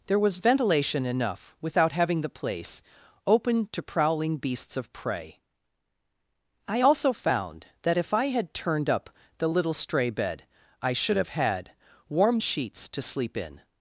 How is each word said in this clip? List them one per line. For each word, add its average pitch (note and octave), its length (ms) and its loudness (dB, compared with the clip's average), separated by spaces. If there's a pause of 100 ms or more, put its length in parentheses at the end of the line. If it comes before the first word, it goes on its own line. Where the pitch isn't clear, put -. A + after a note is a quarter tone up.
There G3 120 2
was G#3 180 2
ventilation F#3 680 2
enough B2 560 -2
without D#3+ 300 2
having E3+ 300 0
the D3 80 -4
place - 520 -6 (460)
open A3+ 440 2
to - 120 -6
prowling D#3 540 0
beasts - 380 -6
of B2+ 180 -6
prey. E2+ 460 -6 (1300)
I A3+ 140 0
also C#4 320 4
found F#2+ 540 -2 (160)
that E3+ 140 2
if F3 160 0
I A#3 140 2
had A#3+ 260 -2
turned D#3 360 0
up A#2 200 0 (280)
the D#3+ 120 0
little E3 260 0
stray B2+ 360 -2
bed G2 340 -4 (380)
I B2+ 120 -2
should G3+ 220 -2
have F#3+ 140 0
had G#2 420 -2 (360)
warm G#3+ 320 2
sheets - 500 -6
to - 120 -6
sleep - 360 -4
in. D#2 240 -8 (200)